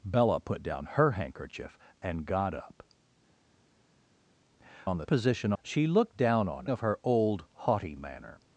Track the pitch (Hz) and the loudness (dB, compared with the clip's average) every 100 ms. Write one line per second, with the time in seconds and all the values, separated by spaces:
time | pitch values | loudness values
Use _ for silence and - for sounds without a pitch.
0 | 98 117 117 80 - 80 - 71 82 - | 0 2 4 2 -2 -6 -4 -6 -2 4
1 | 151 113 71 - - - - - - _ | 4 2 -6 -8 -12 -12 -14 -16 -20 _
2 | 95 82 76 95 95 82 - - - _ | -6 -4 -2 0 0 -4 -12 -20 -20 _
3 | _ _ _ _ _ _ _ _ _ _ | _ _ _ _ _ _ _ _ _ _
4 | _ _ _ _ _ _ - - - 87 | _ _ _ _ _ _ -20 -8 -4 -4
5 | 73 139 120 117 104 101 - 147 156 185 | 0 2 2 0 0 -2 -2 0 4 2
6 | 233 - 120 113 95 67 95 123 110 104 | 2 0 2 4 0 -4 -6 -2 -2 0
7 | 127 117 107 98 - - - 107 90 71 | 2 2 2 0 -6 -4 0 0 -2 -10
8 | 71 65 57 - _ | -12 -14 -16 -20 _